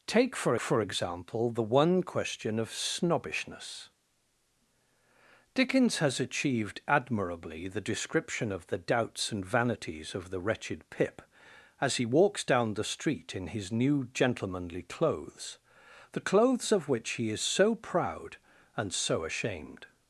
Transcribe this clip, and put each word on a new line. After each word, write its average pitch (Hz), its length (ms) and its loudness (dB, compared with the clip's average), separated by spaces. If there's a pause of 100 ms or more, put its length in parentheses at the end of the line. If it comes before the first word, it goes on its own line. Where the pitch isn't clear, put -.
Take, 247 280 4
for 139 240 2
for 131 220 2
example, 101 680 -2
the 117 120 0
one 151 400 4
question 110 560 -4
of 113 120 -2
snobbishness. - 1200 -4 (1600)
Dickens 254 440 4
has 143 220 2
achieved 120 680 -2
admirably 90 840 -2
the 101 120 -4
description 113 720 -2
of 90 140 -6
the 107 120 -4
doubts - 540 0
and 98 140 -4
vanities 95 680 -2
of 92 160 -6
the 95 100 -4
wretched 101 500 -4
Pip - 320 -2 (580)
as 131 160 0
he 123 100 0
walks 160 380 4
down 120 300 4
the 104 100 -2
street - 500 -4
in 92 140 -6
his 98 240 -6
new 131 340 2
gentlemanly 92 760 -2
clothes, - 760 -4 (540)
the - 80 -4
clothes 233 520 4
of 180 160 2
which 117 240 0
he 110 180 -2
is 107 100 -2
so 214 340 4
proud 113 640 -4 (380)
and 101 160 -2
so 98 320 0
ashamed. 78 640 -6 (240)